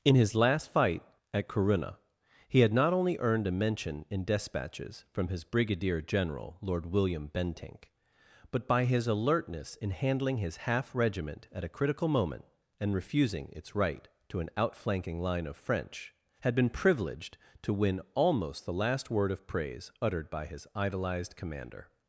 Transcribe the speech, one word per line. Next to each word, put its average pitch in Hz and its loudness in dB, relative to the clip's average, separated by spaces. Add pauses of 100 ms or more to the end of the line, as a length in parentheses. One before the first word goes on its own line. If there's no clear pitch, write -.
In 135 8
his 113 6
last 123 4
fight, 110 2 (320)
at 104 -2
Corunna, 95 2 (500)
he 131 6
had 113 6
not 143 4
only 180 0
earned 113 2
a 92 2
mention 92 -2
in 95 -2
despatches - -4
from 90 -2
his 87 -4
brigadier 98 0
general, 78 -2
Lord 90 -2
William 87 0
Bentinck, - -6 (580)
but 120 -4
by 123 2
his 123 2
alertness 107 -2
in 104 -4
handling 135 -2
his 87 -6
half 123 -2
regiment 95 -2
at 90 -6
a - -10
critical 143 0
moment, 95 0 (340)
and 101 0
refusing 98 0
its - -12
right 87 0 (220)
to 92 -2
an 80 -2
outflanking 95 -2
line 87 0
of 73 -10
French, - -4 (300)
had 123 0
been 123 4
privileged 90 0 (280)
to 110 0
win 98 2 (140)
almost 127 0
the 90 -4
last 123 -2
word 101 2
of - -6
praise 71 -6 (100)
uttered 90 -2
by 78 -6
his 76 -12
idolized 92 -2
commander. 64 -10 (180)